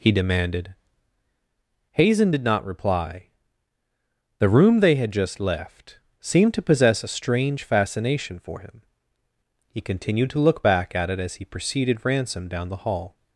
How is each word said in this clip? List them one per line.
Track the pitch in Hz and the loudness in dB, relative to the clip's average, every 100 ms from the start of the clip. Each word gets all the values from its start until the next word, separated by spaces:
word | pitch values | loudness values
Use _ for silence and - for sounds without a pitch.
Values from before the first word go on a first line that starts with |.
he | 117 | 4
demanded. | 98 92 90 87 90 90 - _ _ _ _ _ _ _ _ _ _ _ | 2 0 0 0 -4 -8 -18 _ _ _ _ _ _ _ _ _ _ _
Hazen | - 180 214 202 | 2 2 4 2
did | 147 | 2
not | 117 107 | 0 -2
reply. | 98 90 101 90 82 90 _ _ _ _ _ _ _ _ _ _ _ _ | -4 -4 -2 -2 -4 -12 _ _ _ _ _ _ _ _ _ _ _ _
The | 101 | 4
room | 113 202 233 | 6 6 6
they | 190 | 4
had | 139 117 | 2 0
just | 101 95 - | -2 -2 -2
left | 98 80 - _ - - _ _ | -4 -4 -8 _ -20 -20 _ _
seemed | - 165 220 | 0 4 4
to | 220 | 2
possess | - 143 120 107 | 0 4 4 2
a | 110 | -6
strange | - - 120 139 139 | -8 -2 0 -2 -4
fascination | - 107 98 - 117 143 - 87 | 0 0 0 -2 -4 -4 -6 -12
for | - 82 | -12 -14
him. | 95 113 _ _ _ _ _ _ _ _ _ | -14 -20 _ _ _ _ _ _ _ _ _
He | 110 | -12
continued | - 95 - 110 127 | -6 -6 -2 -2 -2
to | 147 | 2
look | 151 156 | 0 2
back | 107 90 92 | 2 2 0
at | 90 87 | -4 -4
it | 95 | -4
as | 90 - | -6 -10
he | |
preceded | 98 95 - 139 127 113 | -12 -10 -6 -2 -2 -2
Ransom | 127 135 123 95 90 | -2 -4 -4 -8 -8
down | 87 87 | -8 -8
the | 95 | -8
hall. | 113 90 95 _ _ | -6 -6 -8 _ _